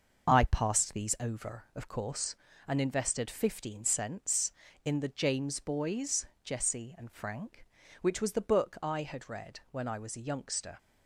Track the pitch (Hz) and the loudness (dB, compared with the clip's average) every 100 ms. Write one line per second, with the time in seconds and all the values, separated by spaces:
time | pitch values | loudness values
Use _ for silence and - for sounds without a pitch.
0 | _ _ - 127 117 - 110 104 - 104 | _ _ 6 8 8 6 4 2 0 -2
1 | 107 - 120 110 113 117 - 117 - - | -2 -2 -2 -4 -8 -10 -12 -12 -6 -4
2 | 104 139 - - _ - - 139 135 135 | -4 -4 -6 -8 _ -16 -2 2 2 2
3 | 123 - 117 - 220 - 117 107 113 - | 0 -2 -4 2 0 0 -10 -4 0 0
4 | 107 175 - - - - - - 151 147 | -2 -4 -2 0 0 -6 -20 -6 0 0
5 | 139 - 147 135 143 135 - 147 156 214 | 0 2 2 2 0 -4 -2 -2 -2 -2
6 | 277 - - _ - 127 - 120 117 170 | -2 -2 -2 _ -8 0 0 0 -8 -12
7 | 120 - 104 110 220 - - _ - - | -14 -8 -6 -6 -8 -12 -20 _ -20 0
8 | 180 185 214 220 - 208 - - 156 156 | 0 2 0 0 4 4 4 -4 -4 -2
9 | 147 135 - 107 104 - - 135 123 110 | -4 -8 -8 -10 -10 -16 -8 -4 -2 -4
10 | 110 123 123 139 - - 92 87 _ _ | -6 -8 -4 -6 -4 -6 -6 -16 _ _